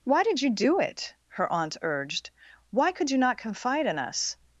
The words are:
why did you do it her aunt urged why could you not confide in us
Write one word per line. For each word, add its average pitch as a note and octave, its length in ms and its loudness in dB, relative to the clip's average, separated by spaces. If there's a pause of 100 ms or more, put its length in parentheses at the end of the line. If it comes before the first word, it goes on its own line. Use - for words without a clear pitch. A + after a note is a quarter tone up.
why D4 200 4
did F#4+ 180 2
you C#4 80 2
do B3 300 2
it - 340 -6 (140)
her - 260 -2
aunt D#3+ 300 -2
urged D3 480 -4 (400)
why C#4+ 200 2
could D4 200 -2
you C4+ 80 4
not B3+ 180 2
confide B3+ 480 -2
in E3 140 0
us - 360 -4 (240)